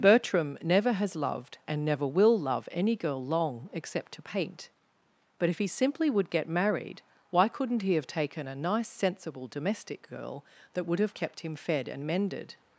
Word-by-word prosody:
Bertram 190 - +6
never 195 +9 +5
has 200 -3 -1
loved 140 -4 -4
and 150 -1 -2
never 145 -2 +1
will 210 - +7
love 140 -9 -2
any 205 +7 +2
girl 145 - -3
long 155 -1 -1
except - - -6
to - - -13
paint. - - -5 0.7
But 170 - +3
if 175 - -2
he 205 - +2
simply 285 - +2
would 200 -9 +1
get 160 -2 0
married, 180 +5 0 0.3
why 185 +2 +6
couldn't 240 -2 -2
he 190 -1 +3
have 155 -6 +1
taken 150 -2 -3
a 135 - -8
nice, 195 +11 0
sensible 175 -9 -3
domestic 185 - -5
girl - - -10 0.3
that 180 -1 -3
would 170 0 +1
have 210 +1 +1
kept 160 - -5
him 160 -2 -6
fed 150 -3 -2
and 140 +3 -7
mended? 190 +4 -2
175 Hz, 185 wpm, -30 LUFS, 150-205 Hz, 0.7 s, will